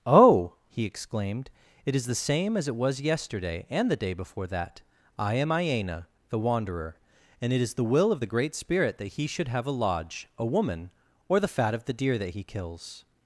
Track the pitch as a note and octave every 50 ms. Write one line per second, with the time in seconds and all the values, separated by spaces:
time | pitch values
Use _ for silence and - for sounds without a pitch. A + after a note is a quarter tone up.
0 | _ B2 C#3 F#3+ B3 B3+ D#3 F#2+ F2 F2 - _ _ _ - A#2+ A2+ G2 - -
1 | - - - A2 G2+ G2 G#2 B2 C3+ - _ _ _ - _ _ _ C#3+ C3+ C#3
2 | A#2+ B2 A#2+ - - - C#3+ D#3+ F#3 G#3 A3+ G3+ D3 C#3+ A#2 A#2 B2+ C3+ C3+ C3
3 | C#3 D#3 D#3+ D#3 - - - G2+ F2+ F2 E2 F2 - _ B2+ F3+ A#3+ B3 D#3 A2
4 | G#2+ F#2 F#2 F2 F#2 - - - F#2+ F2 F#2+ F2 E2+ - _ - _ _ _ _
5 | _ _ _ - G#2 G#2 A2+ B2+ C#3+ D#3+ D#3+ E3+ F3+ D#3+ C3 A2+ G2+ F#2 E2 D#2+
6 | E2 _ _ _ _ _ - A2 G#2+ A#2+ A#2+ A#2 G#2+ F#2+ F2 E2+ D#2 D#2+ - _
7 | _ _ _ _ - _ _ _ B2 A#2+ B2+ B2+ B2 A2+ - - A#2+ A2 B2 D3+
8 | F#3+ A3+ G#3+ C#3 A#2+ G2 A2 A#2 C3+ D#3 - - - - E3 F#3+ E3 A2+ - -
9 | G#2 G2 - - D3 D3+ - - - A#2+ A#2+ B2+ B2 C#3+ C#3 B2 A2+ G2 F2+ D#2+
10 | D#2+ E2 - - - _ _ - A#2 A#2 C#3 G#3 A3 C3 F2 E2 E2+ F#2 _ _
11 | _ _ _ _ _ _ F3+ G3+ G3 - - - A#2 G#2+ A2 A#2 - - B2 -
12 | C3+ C3+ B2+ A2 G2+ F2+ E2+ G2+ F#2 - - G#2 F2+ E2+ E2+ E2 - - - -
13 | - _ _ _ _